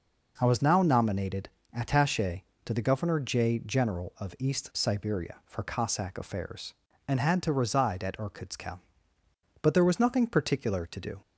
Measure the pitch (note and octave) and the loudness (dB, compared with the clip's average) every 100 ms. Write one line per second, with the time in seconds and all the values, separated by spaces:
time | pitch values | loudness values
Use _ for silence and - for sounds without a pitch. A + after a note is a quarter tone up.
0 | _ _ _ - B2 A#2+ C#3+ F3+ F3+ B2 | _ _ _ 0 2 4 4 4 6 4
1 | A2+ G2 G2 F#2+ - _ _ A#2+ A#2+ D3 | 4 0 -2 -4 -8 _ _ -8 2 2
2 | C#3+ - F#2+ F2 _ _ - A2+ A2+ C3+ | 2 0 -2 -4 _ _ -4 -2 2 2
3 | E3+ D#3+ B2 B2 A#2 A#2 G#2+ C3 A#2 F2 | 2 -2 0 2 2 0 -2 0 0 -2
4 | F2+ - G2 - C3+ C3+ - - - G2+ | -8 -8 -10 -4 -4 -4 -6 -4 -2 -2
5 | G#2+ G2+ E2 - _ - - - A2+ - | -2 -4 -4 -12 _ -8 -6 -4 -2 -4
6 | G2 - G2 G2 E2+ - - _ _ _ | -6 -8 -8 -8 -8 -12 -14 _ _ _
7 | - C3 C#3+ F3+ E3 C3+ A#2 C#3 A#2+ F2+ | -4 0 2 0 0 0 2 2 0 -2
8 | F#2+ - G#2+ - F#2+ - F2+ F2 _ _ | -6 -6 -8 -8 -14 -10 -10 -12 _ _
9 | _ _ _ _ _ _ D#3 E3 F3+ E3+ | _ _ _ _ _ _ 2 4 4 4
10 | A#3+ B3+ A#3 E3 - - A#2 F#2+ E2+ G2+ | 2 2 2 2 0 -2 0 -2 -4 -8
11 | - G2+ _ | -8 -10 _